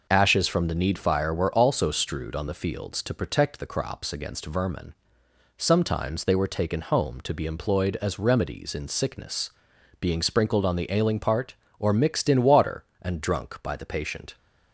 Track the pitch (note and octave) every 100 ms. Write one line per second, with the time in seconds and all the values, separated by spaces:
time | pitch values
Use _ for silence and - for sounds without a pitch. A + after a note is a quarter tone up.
0 | _ G2 G2+ G2 F2+ F2+ E2+ E2 F#2 F2
1 | F2 D2+ D#2 E2 F#2 A2+ B2+ - D#2+ -
2 | - C#2+ A#1 C#2+ C#2+ - E2+ A#1+ G1+ -
3 | - - G2 - D3 - - - - -
4 | - D2 C#2+ - - D#2+ F#2 D#2+ - -
5 | _ _ _ _ _ _ - E3+ E3 -
6 | C2 E2+ - F#2+ G2 - E2+ E2 - C#3+
7 | D2+ B1+ - D2+ D#2 D#2+ - G2 F#2+ -
8 | G#2 F#2 G#2+ B2+ D#2+ - - D2+ C#2+ -
9 | C3+ - - - - _ _ _ _ _
10 | F2+ E2 E2 - A2 G#2+ F#2+ F2 F2 G2+
11 | A2 A2 - A2 C3 - _ _ G#2 G#2
12 | C#3+ - - C3 B2 C#3 - - _ _
13 | F2+ E2+ D#2+ D#2+ A1+ - C#2+ C#2+ - D#2
14 | D#2 - - - _ _ _